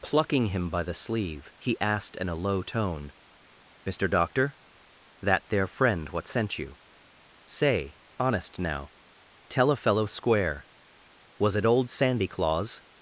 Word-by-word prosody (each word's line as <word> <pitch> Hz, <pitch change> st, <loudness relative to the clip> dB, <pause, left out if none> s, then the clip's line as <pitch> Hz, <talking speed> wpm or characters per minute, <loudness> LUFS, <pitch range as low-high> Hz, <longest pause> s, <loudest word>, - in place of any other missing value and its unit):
Plucking 145 Hz, -5 st, +2 dB
him 95 Hz, -3 st, -3 dB
by 85 Hz, +1 st, -2 dB
the 90 Hz, 0 st, -6 dB
sleeve, 95 Hz, -, -3 dB
he -, -, -2 dB
asked 105 Hz, 0 st, 0 dB
in 90 Hz, -1 st, -4 dB
a 85 Hz, 0 st, -6 dB
low 100 Hz, -1 st, -1 dB
tone, 85 Hz, -10 st, -4 dB, 0.7 s
"Mister -, -, -1 dB
doctor, 130 Hz, -, +1 dB, 0.6 s
that -, -, +2 dB
there 95 Hz, -2 st, +1 dB
friend 100 Hz, -, +1 dB
what -, -, -6 dB
sent 110 Hz, -5 st, 0 dB
you. -, -, -9 dB, 0.7 s
Say, -, -, +2 dB, 0.2 s
honest 125 Hz, -7 st, 0 dB
now, 75 Hz, -6 st, -5 dB, 0.6 s
tell 125 Hz, +3 st, +4 dB
a 145 Hz, -, +3 dB
fellow 110 Hz, -3 st, +2 dB
square. 100 Hz, -, +1 dB, 0.7 s
Was 105 Hz, 0 st, +3 dB
it 105 Hz, -, +1 dB
old 120 Hz, +2 st, +4 dB
Sandy 125 Hz, -8 st, +4 dB
Claus?" 80 Hz, +1 st, -1 dB
100 Hz, 145 wpm, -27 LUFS, 85-120 Hz, 0.7 s, tell